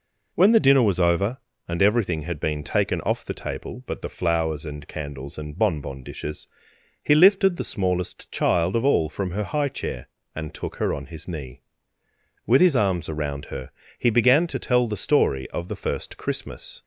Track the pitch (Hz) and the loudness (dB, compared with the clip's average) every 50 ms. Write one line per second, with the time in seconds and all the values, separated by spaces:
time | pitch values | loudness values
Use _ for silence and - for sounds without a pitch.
0 | _ _ _ _ _ _ _ - 180 214 233 214 135 135 139 135 120 104 90 90 | _ _ _ _ _ _ _ 4 4 6 6 6 6 6 6 8 6 4 4 4
1 | 87 85 85 82 98 110 131 _ _ _ _ _ _ - 85 87 95 104 107 120 | 4 4 4 4 2 -2 -2 _ _ _ _ _ _ -4 2 4 4 4 4 2
2 | 98 - 85 80 78 87 85 73 - 78 76 73 73 - - 107 101 - 95 82 | 0 0 -2 -4 -2 -4 -4 -2 -2 -2 -2 -2 -6 -2 0 0 0 0 -2 -2
3 | - - 120 - - - - - - 73 69 64 - 69 87 123 - - 80 - | 0 -2 -2 -2 -4 -10 -8 -6 -4 -6 -6 -4 -6 -8 -10 -8 -6 -6 -6 -4
4 | - 76 - - 90 85 82 82 82 80 78 73 76 78 73 73 71 - - 78 | -6 -10 -6 -2 0 0 2 2 0 0 -2 -4 -6 -6 -6 -8 -10 -8 -8 -6
5 | 76 73 71 67 65 73 - - 76 76 73 90 113 101 82 76 69 73 67 67 | -6 -6 -6 -8 -8 -8 -8 -6 -6 -6 -2 0 0 2 2 -2 -4 -6 -8 -8
6 | 64 69 71 - - 76 76 - - _ _ _ _ _ _ _ _ _ _ _ | -10 -10 -10 -6 -6 -6 -6 -6 -14 _ _ _ _ _ _ _ _ _ _ _
7 | _ - 147 151 170 202 202 - - 190 175 - 107 - - 98 95 92 90 87 | _ 0 4 6 6 6 4 4 0 0 0 0 -6 -4 -2 0 0 2 2 0
8 | 90 - - - - _ - - 156 135 98 87 82 92 104 117 117 143 135 87 | -2 -4 -8 -14 -16 _ -4 -2 0 2 2 2 2 2 0 0 2 2 2 2
9 | 80 76 - - 98 92 87 104 101 - - 151 147 143 - - - 78 67 62 | 0 -2 -2 -4 -4 -2 -2 -4 -4 -2 -2 -2 -2 -2 -4 -6 -6 -6 -6 -6
10 | 65 _ _ _ _ _ _ 82 78 76 - - - 80 - - 110 98 82 71 | -10 _ _ _ _ _ _ -6 -6 -6 -6 -6 -6 -6 -2 -2 -2 -2 -2 -2
11 | 69 67 85 78 - - 85 78 69 64 60 _ _ _ _ _ _ _ _ _ | -4 -8 -8 -8 -6 -6 -4 -4 -6 -8 -12 _ _ _ _ _ _ _ _ _
12 | _ _ _ _ _ _ _ _ _ - 117 143 180 175 131 123 104 98 92 87 | _ _ _ _ _ _ _ _ _ 2 4 4 4 4 4 2 2 2 0 0
13 | 80 - 78 76 76 73 71 71 - - 69 67 65 - _ _ _ - - _ | -2 -4 -2 -2 -2 -2 -2 -6 -6 -6 -8 -8 -8 -10 _ _ _ -20 -14 _
14 | - 120 107 120 104 120 127 156 175 160 - 120 - - 127 123 123 110 107 - | -2 2 2 2 4 4 2 2 2 -2 -4 -6 -2 0 2 2 2 0 -2 -4
15 | - - 147 143 110 78 69 67 65 - - 85 87 90 101 - - 80 71 65 | 0 2 4 4 4 2 0 -4 -6 -4 -6 -6 -4 -4 -8 -4 -2 -2 -2 -2
16 | - - - - - - 135 - - 69 65 - - - - - _ | -6 -10 -14 -6 -4 -4 -4 -4 -6 -8 -10 -8 -8 -10 -10 -12 _